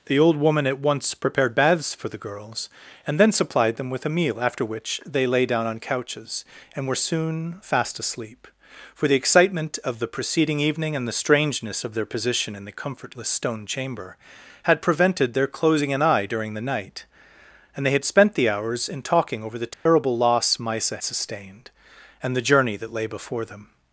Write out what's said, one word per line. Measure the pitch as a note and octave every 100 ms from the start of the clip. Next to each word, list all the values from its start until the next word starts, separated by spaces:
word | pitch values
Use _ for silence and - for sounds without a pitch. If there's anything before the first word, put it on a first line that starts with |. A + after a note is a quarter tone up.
| -
The | C#3
old | E3 D3+
woman | D#3 D3+
at | C3+ C#3
once | C#3+ C#3 -
prepared | - C3+ - B2+
baths | A2+ D3 F3 -
for | - A2+
the | G#2
girls | G#2 G2+ G#2 A2+ - - - -
and | - D3+
then | A3
supplied | - D#3+ C3+ A2+
them | A2+ B2+
with | C3
a | D#3
meal, | E3 D#3 G#2+
after | B2 -
which | A2+ A2 - -
they | - C#3 B2+
lay | B2+
down | B2 A#2+ A2+
on | A2+
couches | - B2+ B2+ - A2 - - - -
and | - C3
were |
soon | B2 - E3 D#3+ D#3+ E3 F3+
fast | - B2+ A#2 -
asleep; | - - A2 - - _ _ - -
for | - D3
the |
excitement | C3+ - F3+ F#3+ F3+ D#3 -
of | C#3 A#2
the | A2+
preceding | - A#2+ - D#3 D3
evening | D3+ D#3+ D#3
and | D3 A#2+
the | -
strangeness | - D3 D3+ B2 A2 G2
of | A#2+
their | A2 G#2+
position | A#2 A2+ A#2+ -
in | G2+
the | G2+
comfortless | - C#3+ C3 A#2+ B2 A2
stone | - C3+ A2 G#2
chamber | - C3 A#2 F#2 - - - - -
had | - D#3+
prevented | - D#3 F#3 F3+ B2+
their | B2 C3+
closing | - D#3+ D#3 C#3+
an | C3+
eye | D#3+ B2
during | G2+ A2+ G#2+
the | G#2+
night, | B2+ B2 F#2+ - - _ - - - - _ -
and |
they | C#3
had | C#3
spent | - - G3+
the | F3+ A#2+
hours | G2+ A2 A#2+ -
in | D3
talking | - E3+ - A2+
over | A2 A#2
the | A#2
terrible | - E3 E3 B2+ A#2+
loss | A#2+ A#2+ - -
Mysa | A#2 A2+ - G2+
sustained, | - B2 - G#2 G2 G2+ - _ - - - _
and | C3 B2+
the |
journey | A2+ C#3 B2 G2+
that | A2+
lay | A2 A2
before | G#2+ - A#2+ A2+
them. | G#2 G#2 _ _